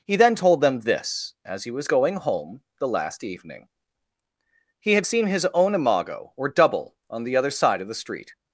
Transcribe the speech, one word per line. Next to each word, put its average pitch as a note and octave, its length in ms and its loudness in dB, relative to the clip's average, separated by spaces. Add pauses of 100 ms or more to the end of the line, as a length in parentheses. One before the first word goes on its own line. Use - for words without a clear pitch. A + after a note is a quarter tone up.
He G3+ 120 -2
then A3+ 200 6
told F3 260 4
them C3 200 2
this, - 540 -4 (100)
as G2 180 -8
he A#2+ 80 -8
was C3 160 -8
going D3 320 2
home F#2+ 440 -6 (180)
the C#3 80 -4
last E2 360 -4
evening, E2+ 440 -14 (1120)
he G#3+ 140 0
had G3+ 120 4
seen A3+ 240 0
his F#3 280 0
own F#3 200 4
imago, A2 640 0
or C3+ 120 -4
double, B2 500 2 (120)
on A#2 160 -8
the B2+ 120 -2
other C3+ 140 0
side A2 300 0
of G2 80 -10
the A2 60 -10
street. - 400 -12 (200)